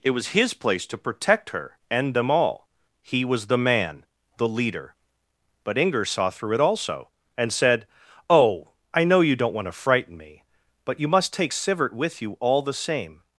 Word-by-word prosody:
It 130 - +3
was 125 -3 -3
his 225 +4 +3
place 90 -1 -2
to - - -9
protect - - 0
her - - -9
and 125 +3 0
them 120 +2 +1
all; 160 +3 +1 0.3
he 125 0 -1
was 125 -5 -2
the 125 - +2
Man, 115 - +1 0.3
the 115 - +1
Leader. 115 0 -4 0.7
But - - -4
Inger - - +2
saw 95 -1 0
through 110 +3 -6
it 115 - +1
also, - - 0 0.3
and 115 -2 -1
said: 120 +1 +3 0.4
"Oh, - - +5 0.2
I 165 - +4
know 180 +2 +6
you 150 -5 +4
don't 120 -2 -1
want 105 -4 -5
to - - -7
frighten 125 -5 0
me. 75 -1 -22 0.4
But - - -5
you 150 - -1
must 190 +3 +3
take 175 -6 -1
Sivert 195 - -1
with 165 +4 -4
you 105 -3 -8
all 130 +3 +2
the 140 0 -5
same." 90 - -5
125 Hz, 195 wpm, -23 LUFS, 110-145 Hz, 0.7 s, know